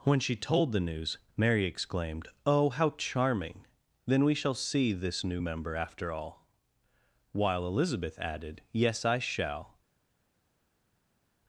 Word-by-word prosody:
When 140 0 +5
she 125 -1 0
told 155 +7 +2
the 105 - +2
news, 80 -3 -3 0.2
Mary 110 -2 +4
exclaimed, 85 -2 -4 0.2
"Oh, 145 0 +5
how 160 -1 +2
charming! 120 -10 -1 0.4
Then 135 +2 +5
we 150 +1 +6
shall 145 -2 0
see 125 -1 +1
this 90 -1 -3
new 90 -2 -3
member 80 -1 -4
after 85 +1 -4
all!" 80 -1 -9 0.9
while 95 -3 +1
Elizabeth 110 - -1
added, 75 -1 -7
"Yes! 115 0 +2
I 115 +1 +4
shall 125 - -3
105 Hz, 130 wpm, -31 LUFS, 85-135 Hz, 0.9 s, we